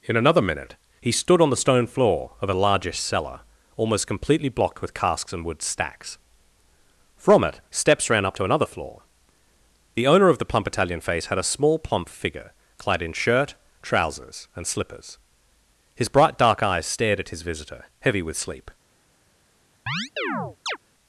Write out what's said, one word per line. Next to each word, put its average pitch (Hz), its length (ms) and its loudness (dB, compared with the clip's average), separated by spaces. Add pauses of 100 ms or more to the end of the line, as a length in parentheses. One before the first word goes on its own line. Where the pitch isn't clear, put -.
In 117 140 0
another 151 240 4
minute 76 360 -4 (220)
he 120 120 -2
stood 175 300 4
on 151 100 6
the 120 100 -2
stone 123 240 2
floor 95 540 0
of 98 100 -4
a 95 40 0
largish 95 460 0
cellar, 73 420 -6 (340)
almost 110 320 0
completely 139 400 -2
blocked 104 340 -2
with - 120 -8
casks - 400 -2
and 82 100 -8
wood 82 180 -8
stacks. - 560 -8 (1000)
From 185 260 6
it 76 160 -4 (100)
steps - 400 2
ran 104 140 2
up 95 140 -2
to 98 100 -2
another 123 220 0
floor. - 360 -14 (920)
The 117 120 2
owner 185 220 6
of 139 80 4
the - 80 -4
plump 104 220 0
Italian 90 340 -2
face 85 260 -4
had 92 120 -2
a - 140 -2
small 151 260 2
plump 92 300 -4
figure - 440 -10 (240)
clad 90 240 -2
in 82 120 -6
shirt, 127 420 0 (280)
trousers, 78 760 -4
and 85 100 -10
slippers. - 520 -8 (760)
His 113 140 -2
bright 143 280 4
dark 117 240 4
eyes 92 260 0
stared 104 340 0
at - 80 -10
his 82 140 -12
visitor, 80 420 -10 (160)
heavy 104 220 0
with 78 140 -6
sleep. - 360 -10 (2250)